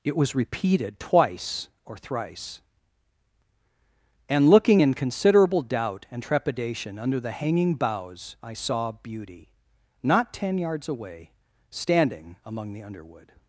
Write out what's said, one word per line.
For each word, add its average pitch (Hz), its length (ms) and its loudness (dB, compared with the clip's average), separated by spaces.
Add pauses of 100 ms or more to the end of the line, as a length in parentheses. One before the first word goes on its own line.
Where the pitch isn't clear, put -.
It 147 140 -2
was 147 160 2
repeated 127 640 0
twice - 680 2 (160)
or 110 100 -14
thrice, 101 640 -10 (1700)
and, 143 220 4
looking 202 340 8
in 143 140 4
considerable 185 720 4
doubt 113 500 -6
and 120 120 -8
trepidation 117 760 -4
under 127 220 -2
the 117 100 -8
hanging 165 440 0
boughs, 98 680 -6
I 113 120 -14
saw 113 360 -4
Beauty, 107 600 -14 (520)
not 190 300 2
ten 190 260 -4
yards 160 300 -6
away, 95 420 -10 (400)
standing 92 760 0
among 110 280 -8
the 104 100 -12
underwood. 82 520 -16 (140)